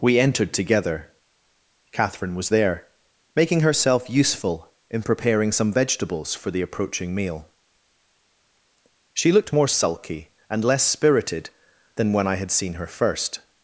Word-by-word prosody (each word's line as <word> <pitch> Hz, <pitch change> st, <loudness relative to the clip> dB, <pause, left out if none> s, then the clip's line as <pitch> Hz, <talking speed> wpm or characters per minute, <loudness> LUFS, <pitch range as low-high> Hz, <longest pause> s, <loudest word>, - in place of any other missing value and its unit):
We 120 Hz, 0 st, +5 dB
entered 125 Hz, -7 st, +2 dB
together; -, -, -1 dB, 0.8 s
Catherine 90 Hz, -1 st, -3 dB
was 90 Hz, 0 st, -4 dB
there, 105 Hz, -6 st, +1 dB, 0.5 s
making 165 Hz, +1 st, +3 dB
herself 145 Hz, -6 st, +3 dB
useful 120 Hz, -, 0 dB, 0.2 s
in 115 Hz, -1 st, -5 dB
preparing 110 Hz, -1 st, +1 dB
some 105 Hz, -1 st, +1 dB
vegetables 130 Hz, -, -1 dB
for -, -, -6 dB
the 90 Hz, -, -2 dB
approaching 90 Hz, -1 st, -5 dB
meal; 85 Hz, -6 st, -5 dB, 1.7 s
she 165 Hz, +2 st, +3 dB
looked 210 Hz, -6 st, +4 dB
more 150 Hz, -1 st, +4 dB
sulky 80 Hz, -, -1 dB, 0.2 s
and 110 Hz, +1 st, -2 dB
less 135 Hz, +2 st, +3 dB
spirited 140 Hz, -, +2 dB, 0.5 s
than 105 Hz, -2 st, 0 dB
when 100 Hz, -1 st, +1 dB
I 95 Hz, -, 0 dB
had 95 Hz, -1 st, -7 dB
seen 95 Hz, -2 st, +1 dB
her 85 Hz, -1 st, -9 dB
first. -, -, -2 dB
110 Hz, 135 wpm, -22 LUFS, 90-130 Hz, 1.7 s, We